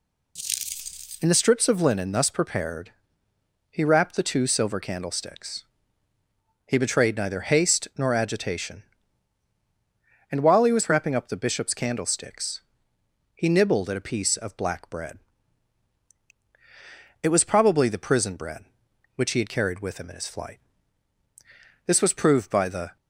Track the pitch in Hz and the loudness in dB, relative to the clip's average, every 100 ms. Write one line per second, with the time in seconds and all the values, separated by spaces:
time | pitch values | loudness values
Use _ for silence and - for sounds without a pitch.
0 | _ _ _ - - - - - - - | _ _ _ -12 -6 -4 -6 -10 -12 -16
1 | - - 160 170 - 240 - 190 160 98 | -18 -4 0 2 4 2 2 2 2 2
2 | 92 101 139 - - 104 80 82 90 _ | 0 0 0 -2 -4 -4 -4 -8 -12 _
3 | _ _ _ _ _ _ _ - 151 156 | _ _ _ _ _ _ _ -2 4 4
4 | 175 - 175 139 127 - 107 98 - 92 | 4 -2 -2 0 0 2 0 -2 -6 -6
5 | 87 - - - - - _ _ _ _ | -6 -8 -10 -16 -14 -16 _ _ _ _
6 | _ _ _ _ _ _ _ 131 127 - | _ _ _ _ _ _ _ 0 2 2
7 | 117 113 98 95 - 151 175 - - - | 2 2 -4 -4 2 2 4 -2 -4 -4
8 | 135 117 110 113 - 85 - - _ _ | 0 0 -2 -4 -6 -6 -8 -14 _ _
9 | _ _ _ _ _ _ _ _ _ _ | _ _ _ _ _ _ _ _ _ _
10 | _ _ _ 139 151 190 233 233 - 156 | _ _ _ 2 6 6 6 2 2 0
11 | 156 127 - 98 127 - 110 - 120 120 | 2 -2 -2 -4 -2 -2 -4 -4 -4 -4
12 | 87 - - - - - _ _ _ _ | -4 -6 -8 -10 -10 -10 _ _ _ _
13 | _ _ _ _ 165 175 208 120 92 98 | _ _ _ _ 2 4 4 2 0 -6
14 | - 113 95 - 110 - 95 82 - 85 | -4 -4 -2 -2 -6 -4 -4 -4 -8 -10
15 | 80 - _ _ _ _ _ _ _ _ | -10 -14 _ _ _ _ _ _ _ _
16 | _ _ _ _ _ _ _ - - - | _ _ _ _ _ _ _ -20 -20 -20
17 | - _ 160 165 - 208 220 156 123 101 | -20 _ 0 0 4 4 4 4 2 0
18 | - 131 104 87 80 78 - _ _ _ | 0 0 0 -6 -10 -12 -18 _ _ _
19 | _ - 123 127 107 - 101 92 98 - | _ -6 -2 -2 -2 -2 -2 -4 -10 -10
20 | 87 87 - - - - _ _ _ _ | -14 -12 -12 -10 -12 -16 _ _ _ _
21 | _ _ _ _ _ - - _ - 175 | _ _ _ _ _ -20 -20 _ 0 2
22 | 185 - 160 135 - 104 92 92 87 _ | 2 2 4 4 2 0 0 -4 -10 _